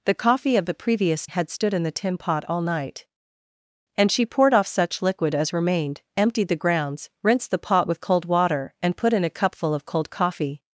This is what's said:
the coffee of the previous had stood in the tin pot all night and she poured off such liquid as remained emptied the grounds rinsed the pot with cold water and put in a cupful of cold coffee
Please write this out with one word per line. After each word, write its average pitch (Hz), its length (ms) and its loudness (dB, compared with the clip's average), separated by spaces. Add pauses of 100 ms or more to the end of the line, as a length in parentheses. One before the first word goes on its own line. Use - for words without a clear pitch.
the 196 100 2
coffee 254 400 0
of 185 100 2
the 175 80 -4
previous 190 540 0
had 175 240 -4
stood - 240 -2
in 175 100 0
the 160 80 -2
tin 180 280 -4
pot 156 280 -2
all 170 140 -2
night 165 460 -6 (920)
and 202 140 4
she 240 160 0
poured 269 260 4
off 202 140 4
such - 340 -2
liquid 185 320 0
as 147 180 0
remained 170 520 -2 (120)
emptied 214 340 0
the 175 60 2
grounds 156 540 -2 (140)
rinsed 233 260 2
the 185 80 0
pot 180 300 2
with 170 120 -2
cold 180 280 0
water 170 560 0
and 175 160 0
put 233 160 2
in 185 100 2
a 165 60 -2
cupful 175 420 -2
of 147 140 -4
cold 160 240 -4
coffee 156 520 -4 (140)